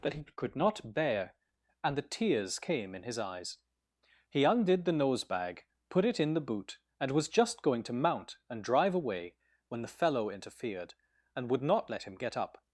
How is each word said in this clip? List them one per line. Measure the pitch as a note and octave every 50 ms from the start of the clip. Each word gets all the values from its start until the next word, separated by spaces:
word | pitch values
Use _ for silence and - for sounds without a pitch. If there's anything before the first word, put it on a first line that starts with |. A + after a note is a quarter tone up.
That | - D3+ D3
he | D#3 D3 - _
could | - B2 B2 -
not | B2+ E3+ G#3 - - - A2+ G#2
bear, | D3+ D#3 C#3+ A2+ G2+ F#2 F2 _ _ _ _ _ _ _ _ _ _ -
and | D3+ C#3+
the | C#3+
tears | C#3+ - - - A3+ G#3+ D3 A2 G2 F#2 - -
came | - - E3+ B2+ G2+ F#2+ F#2+
in | F#2 F#2
his | B2 A#2 A2+
eyes. | G#2+ F#2+ F#2 F2+ F2 - - _ _ _ _ _ _ _ _ _ _ _ _ _ _ _
He | - C#3+ C#3
undid | D3+ A3 A#3+ A3 F3+ F#3 F#3 E3+
the | F3+ E3 D3+
nose | C#3 C3+ B2+ A#2 -
bag, | _ F#2+ F2+ F2+ F2+ F2+ - - _ _ _ _ _
put | - F3+ F#3
it | B3 A#3 -
in | D#3 D3+ D#3
the | E3 D3
boot, | B2 A2+ G2+ F#2+ - - _ _ _ _ _
and | C#3+ C3
was | C3+ D#3 D3+
just | - - A3 A#3+ A3+ - -
going | - D3+ B2 A#2+ A2+
to | - A#2+
mount | B2 D3 F3 D3+ A#2 A2 - - _ _ _
and | B2 A2+ G2
drive | A2 B2 C#3 F3 G3+ F3+
away, | F#3 D#3 A#2+ F#2+ F2+ E2+ F2 _ _ _ _ _ _ _ _
when | B2 A#2
the | A#2 - -
fellow | - F3 E3 C#3+ B2 G#2+ G#2
interfered, | G2+ F#2+ - G#2+ - - - A#2 G2 F2+ F2 F2 - _ _ _ _ _ _ _ _
and | C3+ B2+ A#2
would | B2+ A#2+
not | C3 D3+ G3 A3+ - -
let | A2+ G#2 -
him | - F#2+
get | F2+ B2+ A#2 -
up. | B2+ G2+ - - - _ _